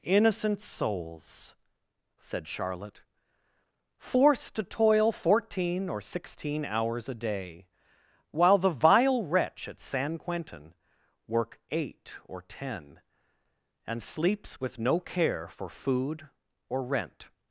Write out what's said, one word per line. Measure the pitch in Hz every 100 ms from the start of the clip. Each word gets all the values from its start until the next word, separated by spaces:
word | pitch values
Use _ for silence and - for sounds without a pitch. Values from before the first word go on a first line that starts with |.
"Innocent | 175 196 220 214 214 208
souls," | - - 123 98 82 82 - - - _ _ _ _ _ _ _
said | - 92 80
Charlotte, | - 92 90 101 - _ _ _ _ _ _ _ _ _ _
"forced | - 254 285 277 -
to | -
toil | 185 - 220 214 220
fourteen | 220 175 220 - - 175 180 190
or | 107
sixteen | - 175 - - 147 151
hours | 123 110 113 120 117
a |
day, | 117 113 101 90 85 - _ _ _ _ _ _
while | 151 175 196
the | 185
vile | 139 156 208 269 254
wretch | 160 170 110 - -
at | 104
San | - 131 143 160
Quentin | - 170 156 76 78 _ _ _ _ _ -
work | 117 113 - _
eight | 165 135 - - -
or | - 92
ten, | - - 135 101 73 85 _ _ _ _ _ _ _ _ -
and | 117
sleeps | - - 170 208 - -
with | 127 -
no | 117 170
care | - 180 156 85 82
for | - 90
food | - - 127 135 156 151 _ _ _ _
or | 131
rent." | 123 131 87 _ - _ _